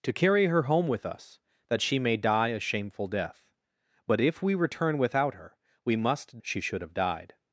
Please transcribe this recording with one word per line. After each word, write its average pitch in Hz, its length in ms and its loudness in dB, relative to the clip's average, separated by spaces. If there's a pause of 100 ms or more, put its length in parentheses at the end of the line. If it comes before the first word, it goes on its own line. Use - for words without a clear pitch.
"To 127 100 -2
carry 196 340 4
her 165 160 2
home 156 260 2
with 117 160 -2
us, - 360 -10 (280)
that 113 140 0
she 135 180 0
may 120 160 2
die 110 320 2
a 113 120 -4
shameful 101 460 -4
death; 92 460 -6 (560)
but 110 120 4
if 143 220 2
we 196 120 0
return 160 440 0
without 135 360 0
her, 85 240 -20 (260)
we 117 120 2
must 117 440 -2
she - 200 -6
should 90 220 -6
have 82 120 -12
died." 87 400 -4 (180)